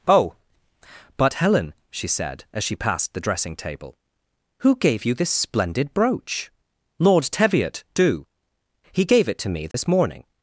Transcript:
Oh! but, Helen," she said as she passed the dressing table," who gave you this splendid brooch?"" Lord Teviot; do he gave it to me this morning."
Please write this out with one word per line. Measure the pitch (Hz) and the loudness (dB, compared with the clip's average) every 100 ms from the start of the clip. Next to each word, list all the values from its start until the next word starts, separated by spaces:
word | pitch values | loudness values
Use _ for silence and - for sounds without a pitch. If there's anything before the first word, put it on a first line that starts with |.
| - | 4
Oh! | 190 95 _ _ _ _ _ - - - - | 4 4 _ _ _ _ _ -20 -20 -20 0
but, | 135 | 0
Helen," | - 180 180 78 - _ | 2 2 2 0 -12 _
she | - 87 | -10 -6
said | - 78 67 - | -4 -6 -8 -10
as | 107 | -8
she | - | -6
passed | 104 113 87 - | -4 -2 -4 -6
the | - | -6
dressing | 104 92 85 | -4 -4 -6
table," | 78 85 73 69 _ _ _ _ _ _ _ | -8 -10 -12 -14 _ _ _ _ _ _ _
who | 262 | 0
gave | 262 165 110 | 4 2 2
you | 117 | -2
this | 123 175 | -2 -2
splendid | - - 113 87 110 139 | -4 -2 -2 -2 -2 -4
brooch?"" | - 240 220 - - - _ _ _ _ _ | 0 0 0 -6 -10 -10 _ _ _ _ _
Lord | 180 180 | 4 4
Teviot; | 139 - 214 180 82 - _ | 2 0 2 2 -2 -6 _
do | - 180 82 - _ _ _ _ _ _ | 0 2 0 -8 _ _ _ _ _ _
he | - | -4
gave | 190 240 151 | 4 4 2
it | - | -4
to | 101 | -4
me | 82 80 | -6 -6
this | - - | -6 0
morning." | 185 120 - - _ | 0 0 -4 -20 _